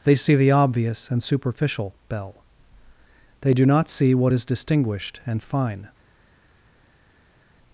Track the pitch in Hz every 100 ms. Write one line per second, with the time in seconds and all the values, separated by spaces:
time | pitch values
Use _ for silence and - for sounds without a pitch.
0 | 147 143 - 143 135 139 139 123 113 110
1 | - 120 - 143 131 - 147 - 98 _
2 | _ 107 98 - _ _ _ - - -
3 | _ _ _ _ 135 127 131 147 165 -
4 | 135 127 127 127 - 123 - 151 120 98
5 | - - - 113 - 139 123 98 104 _
6 | _ _ _ _ _ _ _ _ _ _
7 | _ _ _ _ _ _ _